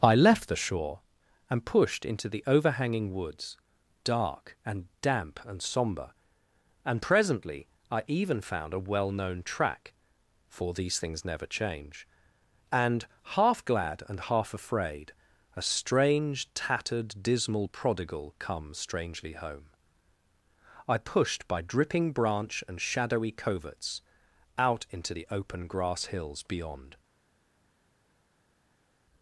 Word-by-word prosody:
I 110 Hz, -, +11 dB
left 215 Hz, -, +9 dB
the -, -, +1 dB
shore, -, -, -2 dB, 0.5 s
and -, -, 0 dB
pushed -, -, +4 dB
into 110 Hz, -2 st, -3 dB
the 105 Hz, -, -6 dB
overhanging 130 Hz, -, +4 dB
woods, 95 Hz, -1 st, -6 dB, 0.5 s
dark -, -, -1 dB
and 100 Hz, -5 st, -6 dB
damp 120 Hz, -, +1 dB
and 95 Hz, -3 st, -11 dB
sombre, 115 Hz, -2 st, -1 dB, 0.7 s
and 115 Hz, -2 st, -1 dB
presently 145 Hz, -, +3 dB, 0.2 s
I 110 Hz, -2 st, 0 dB
even 150 Hz, -, +1 dB
found 85 Hz, -5 st, -5 dB
a 95 Hz, -, -1 dB
well 100 Hz, 0 st, 0 dB
known 95 Hz, -3 st, -3 dB
track -, -, -1 dB, 0.5 s
(for 90 Hz, 0 st, -5 dB
these 90 Hz, 0 st, 0 dB
things 80 Hz, -2 st, -5 dB
never -, -, -5 dB
change); 75 Hz, -9 st, -5 dB, 0.6 s
and, 120 Hz, -2 st, +3 dB, 0.3 s
half 230 Hz, +4 st, +6 dB
glad 100 Hz, -10 st, +1 dB
and 100 Hz, -2 st, -7 dB
half 110 Hz, -3 st, 0 dB
afraid, 75 Hz, 0 st, -4 dB, 0.4 s
a -, -, -5 dB
strange, 140 Hz, +1 st, +3 dB
tattered, 110 Hz, -4 st, -1 dB
dismal 110 Hz, -4 st, +2 dB
prodigal 75 Hz, -2 st, -3 dB
come 75 Hz, -2 st, -6 dB
strangely 85 Hz, -2 st, -6 dB
home, 75 Hz, -1 st, -11 dB, 1.2 s
I -, -, +4 dB
pushed -, -, +1 dB
by 90 Hz, -2 st, -1 dB
dripping 150 Hz, -, +2 dB
branch 110 Hz, -4 st, 0 dB
and 90 Hz, -2 st, -10 dB
shadowy 115 Hz, -2 st, +1 dB
coverts, 100 Hz, -6 st, -4 dB, 0.6 s
out 125 Hz, -3 st, +3 dB
into 85 Hz, -2 st, -5 dB
the 85 Hz, -1 st, -9 dB
open 95 Hz, -3 st, -5 dB
grass 90 Hz, -1 st, -1 dB
hills 80 Hz, -7 st, -7 dB
beyond. 75 Hz, -7 st, -8 dB
100 Hz, 120 wpm, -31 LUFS, 85-120 Hz, 1.2 s, I